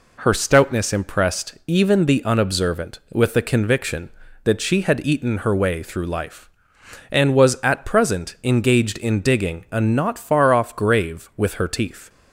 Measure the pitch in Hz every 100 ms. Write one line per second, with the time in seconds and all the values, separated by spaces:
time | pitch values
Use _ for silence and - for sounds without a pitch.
0 | _ - - 101 - 139 131 120 - 101
1 | 95 - 92 - - - - 175 196 202
2 | 156 135 110 113 98 92 90 85 85 -
3 | _ - 117 120 - 120 104 131 - 82
4 | 87 - - - - 107 - 190 180 151
5 | 143 151 123 107 110 98 95 82 80 95
6 | 85 85 82 - - _ _ _ - -
7 | - 139 139 131 131 123 131 143 - 214
8 | 208 92 82 - 123 120 123 123 110 -
9 | 117 110 127 127 92 82 - 113 110 120
10 | 185 240 - 151 139 123 113 - 104 117
11 | 82 82 - - 101 - 92 - 104 -
12 | - _ _